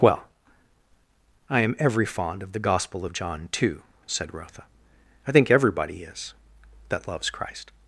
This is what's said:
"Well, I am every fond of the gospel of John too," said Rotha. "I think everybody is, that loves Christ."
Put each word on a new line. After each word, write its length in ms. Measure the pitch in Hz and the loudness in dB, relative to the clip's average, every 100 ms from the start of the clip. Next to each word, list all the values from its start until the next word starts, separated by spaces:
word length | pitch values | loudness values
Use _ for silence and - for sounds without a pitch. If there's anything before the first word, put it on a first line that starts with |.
"Well, 260 | 113 82 - _ _ _ _ _ _ _ _ _ _ _ _ | 4 4 -6 _ _ _ _ _ _ _ _ _ _ _ _
I 140 | 131 | 0
am 140 | 110 - | 2 2
every 300 | 151 113 104 | 2 2 -2
fond 340 | - 85 95 | -2 -6 -6
of 120 | 95 | -10
the 60 | 107 | -4
gospel 460 | 107 92 - 92 | 0 0 -2 -8
of 80 | 90 | -8
John 380 | 87 90 80 82 | -6 -6 -8 -8
too," 320 | - 117 73 _ _ - | 0 0 -2 _ _ -10
said 260 | - 82 | -4 -4
Rotha. 300 | 82 82 - - _ _ _ _ _ - | -6 -14 -20 -20 _ _ _ _ _ 4
"I 60 | |
think 180 | 143 127 | 4 8
everybody 520 | 135 123 78 78 82 | 6 6 0 -6 -8
is, 300 | 82 - - - _ - - - - | -14 -14 -16 -16 _ -20 -20 -20 -6
that 180 | 90 | -6
loves 240 | - 82 - | -6 -8 -8
Christ." 440 | - - - - _ | -8 -12 -12 -20 _